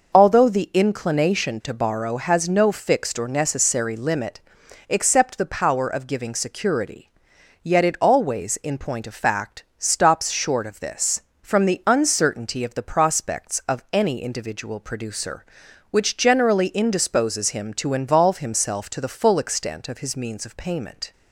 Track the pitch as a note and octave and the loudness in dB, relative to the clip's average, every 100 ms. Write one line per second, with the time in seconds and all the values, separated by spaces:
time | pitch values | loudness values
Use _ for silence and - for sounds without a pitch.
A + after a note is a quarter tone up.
0 | _ F#3+ G3+ A#3 B3 G3+ - F3+ G#3 G3 | _ 8 8 8 6 2 0 2 2 0
1 | F3+ D3 D#3 G3 - A2+ - A2+ A2+ A2 | -2 2 2 0 -4 -6 -8 -2 -2 -2
2 | A2+ B2 D3+ F3 E3+ F#3+ G#3+ - - C#3+ | -4 -6 0 0 2 2 2 2 0 0
3 | - - A#2 C#3 D3+ C3 - B2+ A#2 A2+ | 0 -6 -4 -2 -2 0 0 0 -2 -4
4 | C3+ D#3+ A2+ - _ _ - - - G3 | -2 -2 -4 -10 _ _ -20 -20 -4 0
5 | - C4 B3+ - F3+ - E3+ C3 C3 C3+ | 4 4 4 -2 -6 0 0 0 -2 -4
6 | C3 C3+ A#2 A#2 - - G3+ C3+ G2+ - | -6 -6 -6 -8 -8 -4 -2 0 -4 -10
7 | _ _ _ _ _ _ E3 F3 F3 E3+ | _ _ _ _ _ _ 0 2 2 2
8 | F#3 C4+ E3+ A2 F2 - D3+ C#3 - A#2+ | 4 4 2 -4 -6 -6 -6 -6 -6 -8
9 | A2 - B2+ G#2 - - _ _ - - | -10 -2 -2 -2 -6 -16 _ _ -4 4
10 | E3+ D#3+ - - - B2+ G#2+ - C#2+ - | 4 4 -2 -4 -2 -2 -4 -10 -12 -6
11 | - - _ _ - G#3 F#3+ F#3 - B3+ | -4 -4 _ _ 0 2 2 0 2 2
12 | D4 - D3+ - A2+ B2+ A#2+ - - - | 2 2 0 0 -8 -6 -6 -6 -4 0
13 | D#3+ - - - _ - - B2+ _ F#3+ | 2 0 -4 -8 _ -6 -4 -6 _ -2
14 | G3+ B2 B2 B2 A2 G#2+ A2 G#2+ - A2+ | 0 -4 -8 -8 -10 -10 -10 -12 -10 -10
15 | A2 G#2 - C2+ _ - - - _ G#3 | -8 -8 -10 -10 _ -20 -20 -20 _ 0
16 | G#3 - B3 B3+ A#3 G3 F#3 - A3+ G3 | 0 2 4 4 4 2 0 0 0 0
17 | - - A2+ G#2+ G#2 A2+ G#2 G#2+ C#3+ C3+ | 0 0 0 -2 -4 -4 -8 -6 -4 -4
18 | C3 D#3 F3+ F#3 C3 A2 - G2+ - - | 2 4 4 2 -6 -4 -4 -4 -8 -10
19 | B2+ - A3+ F3+ - - - D#2+ - B2 | -10 0 2 2 -2 -6 -6 -8 -12 -10
20 | C3+ C3 A#2+ G#2+ A2+ - F3+ F3 G2 - | -8 -6 -8 -8 -12 -10 -6 -6 -8 -12
21 | - _ _ | -14 _ _